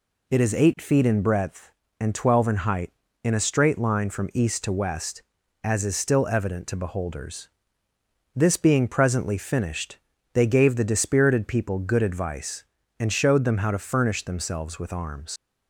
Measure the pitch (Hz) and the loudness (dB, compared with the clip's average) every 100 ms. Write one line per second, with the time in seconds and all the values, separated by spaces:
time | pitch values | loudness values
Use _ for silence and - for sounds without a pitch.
0 | _ _ _ 127 120 107 160 - - 143 | _ _ _ 2 2 4 4 2 0 2
1 | 127 107 104 107 95 - - _ _ _ | 4 2 2 0 -2 -8 -20 _ _ _
2 | 110 104 127 120 117 104 107 92 87 _ | -4 0 2 4 4 0 -2 -4 -6 _
3 | _ _ 117 110 - - 151 120 113 104 | _ _ -2 -2 0 2 2 2 -2 0
4 | 101 - 98 123 117 - - 95 95 82 | -2 -4 -4 -2 -2 -2 -4 -2 -4 -6
5 | - - _ _ _ _ 107 110 101 92 | -8 -12 _ _ _ _ -4 -2 -2 -4
6 | - 139 127 113 98 90 - 90 90 98 | 0 0 2 -2 -2 -6 -8 -8 -6 -6
7 | 90 78 73 - - _ _ _ _ _ | -6 -8 -12 -14 -18 _ _ _ _ _
8 | _ _ _ 123 170 - 160 143 120 - | _ _ _ 0 2 4 4 4 2 2
9 | 135 123 92 98 - 139 87 76 - - | 2 2 -2 -6 -2 -2 -2 -6 -10 -14
10 | _ _ _ 123 120 131 135 120 110 107 | _ _ _ 0 4 6 4 2 0 -2
11 | - 135 139 123 101 120 101 95 92 117 | 0 4 4 2 0 -2 -2 -4 0 0
12 | 107 90 85 71 - - _ _ _ _ | 0 -2 -6 -6 -10 -12 _ _ _ _
13 | 113 - 143 143 123 107 107 101 - 131 | -4 2 4 4 2 0 0 -4 -2 0
14 | 120 98 - 90 - 85 80 - 87 87 | 0 -2 -6 -8 -6 -6 -8 -10 -8 -6
15 | 82 71 76 - _ _ | -8 -10 -12 -14 _ _